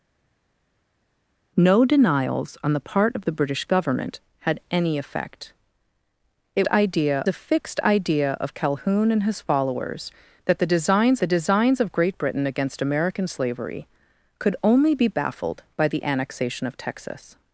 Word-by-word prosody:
No 190 +7 +7
denials 235 - +2
on 150 - +2
the 145 - 0
part 205 - +1
of 200 - -8
the 165 - 0
British 140 -3 -2
Government 175 -9 -1 0.2
had 160 -1 -1
any 170 -4 +1
effect; 75 - -9 1.0
it 195 - +3
idea 160 -9 +1
a 190 - -2
fixed 315 0 -2
idea 160 -9 +1
of 135 0 -5
Calhoun 195 +9 0
and 215 -2 +1
his 215 -2 -2
followers 135 -4 -2 0.4
that 180 - +2
the 175 -1 +1
designs 195 +10 +4
the 180 -1 0
designs 205 +10 +3
of 220 -8 -1
Great 170 +3 +1
Britain 140 -1 -2
against 135 0 -4
American 170 +7 -1
slavery 120 -6 -5 0.5
could - - 0
only 265 +10 +5
be 245 -5 +2
baffled - - -5
by 155 -1 +3
the 155 0 -4
annexation 130 -2 -3
of - - -9
Texas. - - -11
170 Hz, 145 wpm, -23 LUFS, 140-205 Hz, 1.0 s, No